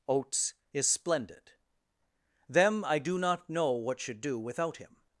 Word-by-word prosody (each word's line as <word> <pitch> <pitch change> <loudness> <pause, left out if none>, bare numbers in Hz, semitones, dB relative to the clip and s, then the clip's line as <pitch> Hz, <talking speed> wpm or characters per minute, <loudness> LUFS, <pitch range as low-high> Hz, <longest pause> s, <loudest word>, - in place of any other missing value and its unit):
Oates 135 -1 +1 0.2
is - - +3
splendid - - 0 1.0
them 205 +4 +5
I 155 -4 +1
do 175 +5 -2
not 180 -1 -1
know 160 -2 +1
what 125 +1 -3
should 125 -5 -7
do 130 +1 -3
without 120 +8 -4
him. - - -20
155 Hz, 150 wpm, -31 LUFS, 130-175 Hz, 1.0 s, them